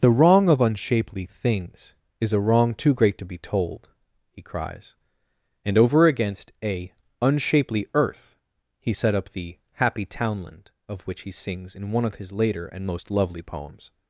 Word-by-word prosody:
The 125 Hz, -, +8 dB
wrong 175 Hz, +10 st, +7 dB
of 150 Hz, -5 st, +6 dB
unshapely 110 Hz, -4 st, 0 dB
things 100 Hz, -3 st, -4 dB, 0.3 s
is 115 Hz, -1 st, -2 dB
a 105 Hz, -, +4 dB
wrong 115 Hz, +3 st, +4 dB
too 140 Hz, +5 st, +2 dB
great 110 Hz, -5 st, +3 dB
to 100 Hz, -, -9 dB
be 90 Hz, -1 st, -11 dB
told, 90 Hz, -1 st, -4 dB, 0.4 s
he -, -, -19 dB
cries, -, -, -10 dB, 0.7 s
and 100 Hz, -, 0 dB
over 145 Hz, +9 st, +7 dB
against 115 Hz, -10 st, -1 dB
a 95 Hz, -3 st, -4 dB, 0.3 s
unshapely 130 Hz, -5 st, +2 dB
earth -, -, -1 dB, 0.4 s
he 115 Hz, -, -2 dB
set 105 Hz, 0 st, +1 dB
up 95 Hz, -, -4 dB
the 90 Hz, -2 st, -10 dB
"happy 100 Hz, -, 0 dB
townland" 105 Hz, -4 st, -6 dB, 0.2 s
of 100 Hz, -3 st, -10 dB
which 95 Hz, -, -9 dB
he 100 Hz, -, -11 dB
sings 95 Hz, 0 st, -9 dB
in 100 Hz, +3 st, -9 dB
one 120 Hz, 0 st, +1 dB
of 110 Hz, -3 st, -3 dB
his 100 Hz, -1 st, -13 dB
later 105 Hz, -5 st, -1 dB
and 95 Hz, +1 st, -11 dB
most 90 Hz, 0 st, -6 dB
lovely 95 Hz, -4 st, -1 dB
poems. 70 Hz, -3 st, -13 dB
105 Hz, 170 wpm, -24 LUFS, 95-120 Hz, 0.7 s, The